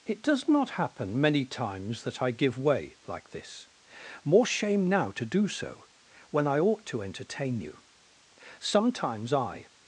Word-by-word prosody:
'It 215 -1 -5
does 290 -2 +2
not 280 - +3
happen 125 - -3
many 150 -3 +4
times 115 -2 -6
that 125 0 -7
I 130 -1 +2
give 125 +1 0
way 140 +1 0
like - - -11
this; - - -14 0.5
more 205 - +6
shame 205 -3 +2
now 195 - +2
to 115 +4 -6
do 195 - +2
so, - - -8 0.5
when 150 -1 +2
I 140 +1 +2
ought 215 +5 +2
to 125 -6 -5
entertain 120 +5 -6
you. - - -12 0.8
Sometimes 205 - 0
I 135 -4 -1
145 Hz, 160 wpm, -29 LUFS, 120-205 Hz, 0.8 s, more